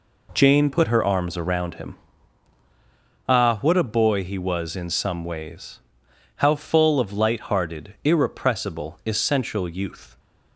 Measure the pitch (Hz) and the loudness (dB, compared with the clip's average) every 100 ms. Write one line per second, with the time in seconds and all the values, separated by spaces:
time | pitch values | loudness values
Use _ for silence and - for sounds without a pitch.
0 | _ _ - - 139 143 147 - 156 117 | _ _ -12 4 4 6 2 0 2 2
1 | 98 95 87 87 85 90 87 - 85 - | 2 0 -2 -4 -2 -2 -2 -6 -12 -14
2 | _ _ _ _ _ _ _ _ _ _ | _ _ _ _ _ _ _ _ _ _
3 | _ _ - 127 120 107 135 180 123 113 | _ _ 0 4 4 2 2 2 2 2
4 | 110 101 90 98 90 87 82 92 87 - | 4 2 -2 -4 -2 -2 -4 -6 -4 -4
5 | 98 85 85 82 78 85 - - _ _ | -2 -4 -4 -6 -8 -12 -18 -20 _ _
6 | _ _ _ - 147 151 - 160 156 143 | _ _ _ 0 0 0 2 4 4 2
7 | 104 101 110 117 - 101 87 80 76 - | -2 0 0 -2 -2 -2 -2 -6 -12 -4
8 | 147 165 127 - 131 110 101 82 78 - | 0 2 0 0 -2 -2 -6 -6 -8 -6
9 | - 104 - 139 120 104 90 85 98 - | -4 -4 0 -2 -2 -4 -4 -4 -6 -6
10 | - - _ _ _ | -20 -20 _ _ _